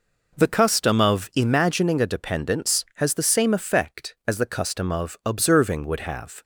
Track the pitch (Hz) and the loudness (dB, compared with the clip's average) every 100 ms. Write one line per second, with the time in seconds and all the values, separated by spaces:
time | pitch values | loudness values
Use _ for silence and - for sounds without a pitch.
0 | _ _ _ - 156 - 220 - 117 110 | _ _ _ 0 2 4 2 2 2 4
1 | 104 101 92 - 117 135 175 160 175 156 | 4 2 -2 0 2 2 2 0 0 0
2 | 107 92 - 85 73 120 - - - - | -2 -4 -4 -4 -2 -4 -2 -4 -6 -4
3 | 151 - 156 - 226 208 - 151 85 - | -4 -2 0 0 2 0 0 -2 -2 -10
4 | - _ - 104 120 - 87 - 92 85 | -18 _ -6 -4 -4 -4 -6 -4 -2 -2
5 | 85 - 110 110 - 165 110 80 73 80 | -4 -6 -6 -2 4 4 4 -2 -4 -4
6 | - 123 113 - | -4 -10 -12 -20